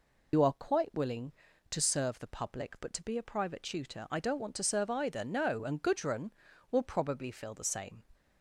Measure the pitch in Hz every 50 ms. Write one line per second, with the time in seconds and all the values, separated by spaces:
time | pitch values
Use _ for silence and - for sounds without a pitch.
0 | _ _ _ _ _ _ - 156 147 135 - _ - - 277 320 320 - - 156
1 | 143 127 120 117 123 143 - _ - - _ _ _ _ - 156 - - - 147
2 | 131 127 120 - - - - - 120 - - 123 - - - - - - - -
3 | - 220 226 240 226 - - 214 196 180 165 - - - - 170 135 - - 113
4 | 110 - 147 160 - 233 285 285 226 - - - 190 - - 208 208 208 233 262
5 | 294 254 - 110 104 123 180 262 320 262 131 110 110 131 147 151 - 349 392 -
6 | - 147 117 110 156 220 _ _ - - - - - _ - 254 262 - - 185
7 | 147 139 139 135 135 127 - - - 110 113 - 113 - - 104 95 101 110 117
8 | - _ - _ _ _ _ _